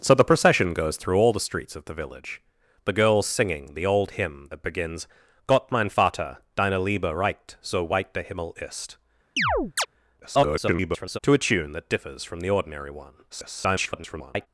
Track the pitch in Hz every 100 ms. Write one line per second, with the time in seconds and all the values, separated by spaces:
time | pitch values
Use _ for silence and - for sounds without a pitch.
0 | - 135 - 165 185 147 90 82 80 78
1 | - 95 117 104 - 90 - 82 - 80
2 | 71 65 - - _ _ _ _ - 101
3 | 110 107 98 - 104 76 69 73 95 101
4 | 98 - 87 69 71 87 90 82 82 82
5 | - _ _ _ - 131 - 120 104 -
6 | 92 - 76 64 _ - 98 95 95 101
7 | 87 80 98 85 - - - 95 82 95
8 | 95 95 82 90 82 - - - - -
9 | _ _ _ - 960 571 233 - - _
10 | _ _ - 139 143 - 104 90 87 82
11 | 95 - - 143 - 98 73 80 _ 107
12 | - 67 - 85 90 101 82 76 71 73
13 | 69 _ _ - - - 95 95 - -
14 | 82 80 65 101 -